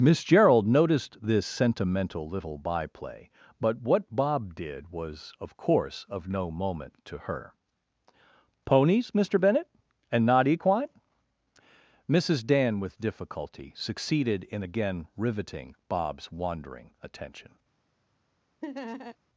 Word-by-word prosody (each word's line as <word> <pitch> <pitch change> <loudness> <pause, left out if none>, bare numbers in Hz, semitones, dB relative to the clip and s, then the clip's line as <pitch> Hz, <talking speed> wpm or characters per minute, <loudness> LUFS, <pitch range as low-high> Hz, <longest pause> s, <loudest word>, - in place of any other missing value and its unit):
Miss 155 +5 +6
Gerald 170 - +8
noticed 145 +3 +3
this 110 -3 +1
sentimental 95 -9 -1
little 80 -3 -8
byplay, 80 +1 -7 0.3
but 110 +1 0
what 185 - +1
Bob 135 - -1
did 85 - -11
was, 80 -3 -10
of - - -13
course, - - 0
of - - -9
no 95 -2 -3
moment 80 -4 -6
to - - -12
her. - - -9 1.1
"Ponies, 170 - +4
Mister 205 -1 +3
Bennett? 200 - +3 0.4
And 120 -1 +3
not 130 +2 +6
equine?" 190 - +2 1.2
Missus 170 -7 +2
Dan 125 -4 +3
with 95 -2 -8
difficulty - - -8
succeeded 120 - -2
in 105 -2 -8
again 95 -4 -5
riveting 100 - -5
Bob's - - -4
wandering 85 -3 -9
attention. - - -16
110 Hz, 110 wpm, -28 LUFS, 90-145 Hz, 1.2 s, Gerald